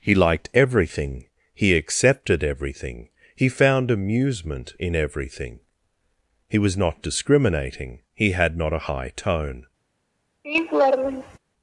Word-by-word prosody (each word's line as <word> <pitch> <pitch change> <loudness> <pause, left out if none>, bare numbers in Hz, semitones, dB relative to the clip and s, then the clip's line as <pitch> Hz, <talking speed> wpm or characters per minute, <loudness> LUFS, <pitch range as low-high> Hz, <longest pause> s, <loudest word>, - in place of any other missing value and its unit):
He 105 - +3
liked 85 -4 +2
everything, 70 - +2 0.3
he 95 -4 +3
accepted 80 -1 +2
everything, 70 -4 -7 0.3
he 130 - +2
found 130 -1 +3
amusement 100 - -3
in 85 -2 -3
everything; 75 -3 -5 0.9
he - - +1
was 100 -3 +1
not 85 -5 -2
discriminating, 75 - 0 0.2
he 105 -3 +2
had 85 -3 +1
not 80 -1 -2
a 80 - -5
high 65 -2 -6
tone. 70 -7 -4
85 Hz, 110 wpm, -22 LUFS, 70-110 Hz, 0.9 s, He